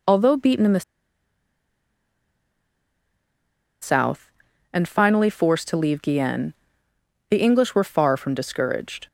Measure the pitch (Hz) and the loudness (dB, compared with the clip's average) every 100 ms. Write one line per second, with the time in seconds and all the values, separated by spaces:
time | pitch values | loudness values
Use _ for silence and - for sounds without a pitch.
0 | - 196 240 285 262 254 214 185 - _ | 2 2 4 2 0 2 2 0 -4 _
1 | _ _ _ _ _ _ _ _ _ _ | _ _ _ _ _ _ _ _ _ _
2 | _ _ _ _ _ _ _ _ _ _ | _ _ _ _ _ _ _ _ _ _
3 | _ _ _ _ _ _ _ _ - 135 | _ _ _ _ _ _ _ _ 0 0
4 | 123 139 _ _ _ _ _ 180 170 - | 0 -4 _ _ _ _ _ -6 -2 2
5 | 202 214 214 - 165 160 - 165 156 147 | 2 4 0 0 0 0 -2 -2 -2 -2
6 | - 143 131 123 156 - _ _ _ _ | -2 -2 -2 -4 -8 -12 _ _ _ _
7 | _ _ _ 208 233 240 247 202 196 - | _ _ _ 0 2 2 2 0 0 0
8 | 147 135 - 131 127 - 131 - - - | 0 0 -4 -6 -6 -4 -4 -4 -8 -16
9 | - | -16